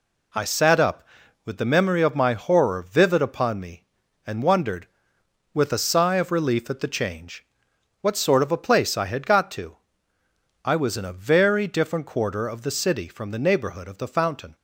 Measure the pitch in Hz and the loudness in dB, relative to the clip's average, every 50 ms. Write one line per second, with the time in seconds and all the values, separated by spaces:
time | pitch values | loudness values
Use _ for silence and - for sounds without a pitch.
0 | _ _ _ _ _ _ _ 107 101 - - - 156 156 165 160 151 101 - - | _ _ _ _ _ _ _ -6 -6 -4 -2 2 4 4 4 4 2 0 0 -6
1 | _ _ - _ _ _ _ _ _ 113 101 - 113 117 143 175 196 190 180 170 | _ _ -20 _ _ _ _ _ _ -14 -6 -4 -2 2 2 2 2 2 2 2
2 | 165 151 151 143 127 123 120 107 - - 180 175 143 107 92 92 90 90 95 143 | 0 0 2 2 0 0 0 -2 0 2 4 4 4 4 0 -4 -8 -2 2 4
3 | 190 190 175 165 143 - - - 127 117 110 98 90 87 85 - _ _ _ _ | 4 4 4 0 0 -2 -2 -4 -2 -2 -2 -6 -10 -12 -16 -20 _ _ _ _
4 | _ _ _ _ _ - 107 110 127 165 190 190 156 113 92 87 - _ _ _ | _ _ _ _ _ -8 -6 -2 2 2 2 2 0 -4 -6 -8 -10 _ _ _
5 | _ _ _ _ _ _ _ _ _ _ _ 151 143 - 123 110 - - - 170 | _ _ _ _ _ _ _ _ _ _ _ 0 0 0 0 -2 -2 0 2 2
6 | 170 180 190 185 175 175 175 165 156 135 120 117 - - - - - - - - | 2 2 2 0 -2 0 -2 -2 0 0 0 0 -2 -6 -6 -6 -6 -6 -4 -4
7 | 123 95 85 80 85 87 - - _ _ _ _ _ _ _ _ _ _ _ _ | -4 -4 -6 -10 -16 -18 -18 -18 _ _ _ _ _ _ _ _ _ _ _ _
8 | - 202 202 - - - 139 131 143 143 170 165 - - 240 190 110 - - 110 | -4 -2 -2 0 2 4 4 4 4 2 -2 -4 2 2 2 2 2 0 -2 -4
9 | 98 92 113 127 139 - 104 98 92 - - - 87 80 - _ _ _ _ _ | -4 -4 -6 -6 0 2 2 2 2 -2 -10 -12 -12 -12 -16 _ _ _ _ _
10 | _ _ _ _ _ _ _ _ _ _ _ _ _ 127 151 165 143 117 98 110 | _ _ _ _ _ _ _ _ _ _ _ _ _ -2 0 0 0 -2 -2 -4
11 | 95 90 90 92 95 117 156 175 196 202 208 208 208 185 - 165 160 - - 165 | -8 -8 -10 -10 0 2 4 4 6 4 2 0 -2 -2 -2 -2 -2 -2 -2 -6
12 | 139 - - 127 110 101 90 104 113 113 113 117 113 143 - - - 190 165 110 | -6 -4 -2 -2 -2 0 -2 -4 -6 -6 -8 -8 -8 -6 -6 -2 -2 -2 -2 -2
13 | 85 80 - - 113 101 107 113 131 175 202 170 120 90 - 104 90 101 95 - | -6 -10 -10 -12 -10 -8 -6 -2 0 0 0 0 -2 -6 -8 -10 -14 -14 -10 -10
14 | 131 117 - - 165 165 147 - - 90 82 _ | -12 -4 -2 -2 -2 -2 -4 -8 -16 -20 -20 _